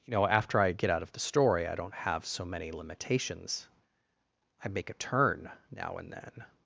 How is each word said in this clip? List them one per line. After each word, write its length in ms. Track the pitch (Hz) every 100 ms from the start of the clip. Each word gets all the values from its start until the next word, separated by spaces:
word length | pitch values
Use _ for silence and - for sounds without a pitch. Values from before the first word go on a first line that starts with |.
You 60 | -
know, 160 | 107 98
after 320 | 107 - 110
I 120 | 95
get 180 | 90 98
out 140 | 82
of 80 | -
the 80 | -
story 480 | - 147 131 87 85
I 80 |
don't 180 | 87 92
have 320 | - 98 80
so 180 | - -
many 280 | 90 85 80
limitations. 960 | 82 80 80 - 123 - 87 90 - - _ _ _ _ _ _ _ _ _
I 40 | -
make 220 | 98 -
a 60 |
turn 560 | - - 127 131 82 - - _
now 260 | 90 87 90
and 140 | 87
then." 340 | - - - - _